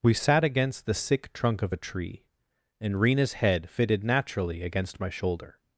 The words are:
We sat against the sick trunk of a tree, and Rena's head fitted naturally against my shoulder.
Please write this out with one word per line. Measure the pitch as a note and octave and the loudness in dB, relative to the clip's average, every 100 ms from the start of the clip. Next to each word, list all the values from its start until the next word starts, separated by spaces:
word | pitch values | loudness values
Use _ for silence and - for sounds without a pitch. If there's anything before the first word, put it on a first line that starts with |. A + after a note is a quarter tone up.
We | A#2+ | 4
sat | A2+ - D3+ | 4 4 4
against | D#3 C3 C3 - - | 4 0 -2 -4 -4
the | |
sick | G#2+ - C#3 - | -4 0 -2 -2
trunk | - A#2+ G#2+ | -2 -2 0
of | F#2+ | -2
a | F2+ | -4
tree, | - F#2+ F2 - _ _ _ _ _ _ | -6 -8 -8 -10 _ _ _ _ _ _
and | G#2+ G2 | -4 2
Rena's | A#2 C3+ C3+ | 4 4 0
head | - G#2+ F2+ E2+ | 2 2 2 -2
fitted | - A#2 G#2+ | -2 2 2
naturally | A2 C3 - - F2 E2+ | 2 0 0 -4 -4 -4
against | F2 F#2+ F#2 - | -4 -4 -4 -6
my | F#2+ | -8
shoulder. | - F#2 E2+ D2+ _ _ | -2 -4 -4 -8 _ _